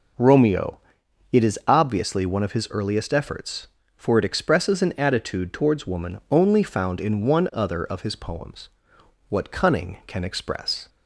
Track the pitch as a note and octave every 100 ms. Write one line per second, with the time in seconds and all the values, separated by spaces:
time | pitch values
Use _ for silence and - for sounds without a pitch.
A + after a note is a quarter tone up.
0 | _ - B2 C#3 A2+ F2+ - - _ _
1 | _ _ _ B2 A2 - - C#3+ D3 G2
2 | F#2 G2 F#2 G2 G2+ A#2 - G#2+ G2+ G#2
3 | - C#3+ - - - - - _ _ _
4 | - A2+ F#2+ - - D#3+ - G3 F3+ -
5 | C#3+ A#2+ - F#2+ F2+ - D3+ D3+ - F2+
6 | F2 G2 _ D3+ F#3+ G#3+ - - F#2 F2+
7 | G#2 G#2 A2+ D#3 F3+ - G2+ E2+ - F#2+
8 | A2 - - E2+ - - - _ _ _
9 | _ _ _ - - - D#3+ G#2 F2+ F#2
10 | - - F2+ - - - - - - _